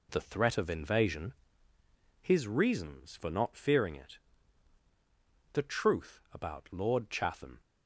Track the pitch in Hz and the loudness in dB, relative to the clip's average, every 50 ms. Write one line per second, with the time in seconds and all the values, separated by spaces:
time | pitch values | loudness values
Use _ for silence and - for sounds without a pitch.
0 | _ - - - - - - 95 113 117 - - 92 82 82 80 76 - 107 113 | _ -4 -4 -4 -4 -4 0 2 2 4 4 2 -2 -2 -4 -4 -2 2 4 4
1 | 113 95 87 76 82 135 - _ _ _ _ _ _ _ _ _ _ _ _ _ | 4 2 2 -4 -8 -8 -10 _ _ _ _ _ _ _ _ _ _ _ _ _
2 | _ _ _ _ _ - 185 170 127 101 104 135 208 254 233 117 85 73 69 65 | _ _ _ _ _ 2 4 4 4 0 0 2 2 2 0 -2 -4 -8 -10 -14
3 | 65 - - - - 82 80 98 117 - - - - 143 147 139 107 87 73 67 | -18 -20 -16 -8 -6 -2 0 0 0 -2 -4 -4 0 4 4 4 4 0 -4 -10
4 | 69 - - - _ _ _ _ _ _ _ _ _ _ _ _ _ _ _ _ | -14 -18 -20 -20 _ _ _ _ _ _ _ _ _ _ _ _ _ _ _ _
5 | _ _ _ _ _ _ _ _ _ _ - 147 139 - - - - 214 175 82 | _ _ _ _ _ _ _ _ _ _ -4 -4 -2 -2 -6 2 2 2 2 2
6 | - - - - _ _ - - - 82 76 69 _ - - 90 98 110 123 123 | -2 -10 -20 -20 _ _ -12 -8 -8 -8 -8 -10 _ -12 -6 -2 0 0 0 0
7 | 107 - - - - 87 - - - 65 64 - _ _ _ _ _ | -2 -4 -4 -2 -2 -2 -2 -4 -14 -16 -16 -20 _ _ _ _ _